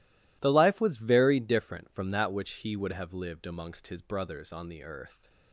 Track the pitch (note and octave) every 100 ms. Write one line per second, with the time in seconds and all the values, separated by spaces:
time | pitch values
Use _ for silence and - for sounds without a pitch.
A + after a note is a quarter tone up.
0 | _ _ _ _ C#3 D3 F3 - A3 A#2+
1 | A2 B2 C3 C#3 A2+ A2+ - E2+ - -
2 | F#2+ G2+ G2+ G2 F#2+ - A2 G#2 F#2+ F#2
3 | F2 F2+ F2+ D#2+ F2+ E2+ E2 - - F2
4 | _ G2+ F#2 D2 D2+ E2 E2+ D#2+ D2 C#2+
5 | C2+ _ _ _ _